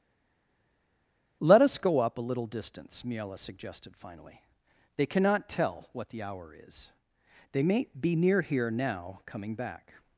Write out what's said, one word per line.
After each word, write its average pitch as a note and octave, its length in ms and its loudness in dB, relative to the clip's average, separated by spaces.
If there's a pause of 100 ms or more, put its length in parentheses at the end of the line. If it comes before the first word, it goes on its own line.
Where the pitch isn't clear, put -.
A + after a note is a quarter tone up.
(1400)
"Let F#3+ 200 10
us - 160 4
go E3 220 2
up A#2 180 0
a B2 40 -6
little B2 240 -4
distance," G#2+ 560 -10
Miela G#2+ 360 -8
suggested F#2 580 -14
finally. D#2+ 480 -18 (540)
"They C#3+ 100 2
cannot G3 420 2
tell F#2+ 440 -2
what A#2+ 160 -8
the A2+ 120 -10
hour F#2 320 -8
is. - 380 -16 (640)
They C#3 100 2
may G#3 240 2 (120)
be E3+ 180 0
near F#3 240 4
here B2 300 0
now, G2 540 -4
coming G#2+ 300 -8
back." G#2 400 -10 (220)